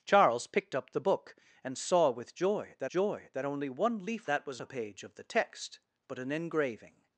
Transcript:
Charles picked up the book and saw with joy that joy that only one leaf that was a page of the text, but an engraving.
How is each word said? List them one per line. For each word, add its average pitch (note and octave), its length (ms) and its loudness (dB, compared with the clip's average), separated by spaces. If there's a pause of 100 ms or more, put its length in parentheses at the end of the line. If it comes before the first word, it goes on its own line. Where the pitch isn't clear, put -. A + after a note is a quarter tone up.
Charles D3+ 420 6
picked - 280 -4
up B2+ 160 -6
the D3 100 -2
book - 340 -2 (280)
and C3 140 -8
saw E3+ 320 4
with A#2 260 -6
joy F3 460 -2
that C3 120 -6
joy E3+ 460 -2
that C3 120 -4
only C#3+ 260 -4
one G#3 280 0
leaf G3+ 300 -8
that C#3+ 180 -2
was C3 160 -10
a - 60 -10
page G#2+ 360 -8
of G#2 120 -16
the - 80 -14
text, - 560 -4 (280)
but B2 120 -10
an B2+ 120 -6
engraving. D3+ 720 -4 (160)